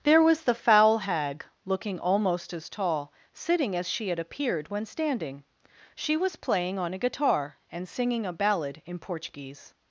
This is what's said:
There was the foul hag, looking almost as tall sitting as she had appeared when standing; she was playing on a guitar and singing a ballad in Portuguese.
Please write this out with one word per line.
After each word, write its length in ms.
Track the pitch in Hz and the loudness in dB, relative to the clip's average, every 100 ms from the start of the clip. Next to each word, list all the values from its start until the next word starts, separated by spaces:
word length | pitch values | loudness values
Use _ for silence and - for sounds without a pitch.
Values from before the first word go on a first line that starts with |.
There 200 | 294 320 | 6 6
was 220 | 320 320 | 6 4
the 100 | - | 0
foul 420 | 226 - 214 220 220 | 0 6 8 8 4
hag, 460 | 190 165 147 151 - _ | 0 -2 -2 -6 -14 _
looking 360 | 185 185 214 190 | -4 -4 -2 -4
almost 540 | 180 202 202 175 - | 0 2 2 0 -4
as 160 | 170 - | -10 -10
tall 440 | - 185 156 143 _ _ | -4 -2 -2 -4 _ _
sitting 420 | - - 339 240 | -10 -2 0 2
as 120 | 180 180 | -2 -4
she 220 | - 208 | -4 -4
had 80 | 165 | -4
appeared 500 | 165 - 277 170 151 | -4 -4 -2 -2 -4
when 140 | 202 | -6
standing; 600 | 214 - 311 240 151 139 _ _ _ - - | -6 -4 -2 -2 -4 -8 _ _ _ -20 -20
she 240 | - - 311 | -10 -2 0
was 180 | 370 | 0
playing 440 | - - 190 180 196 | -2 0 0 0 -2
on 120 | 180 | -4
a 60 | 185 | -2
guitar 600 | 247 - 285 170 143 _ _ | -4 0 0 2 -2 _ _
and 160 | - 180 | -10 -8
singing 380 | - 247 233 | -4 -2 -2
a 80 | 214 | -4
ballad 480 | 170 202 196 143 143 - | 0 0 0 -2 -6 -10
in 100 | 175 | -10
Portuguese. 760 | - 165 - 143 135 139 - _ _ | -6 -8 -8 -12 -12 -14 -20 _ _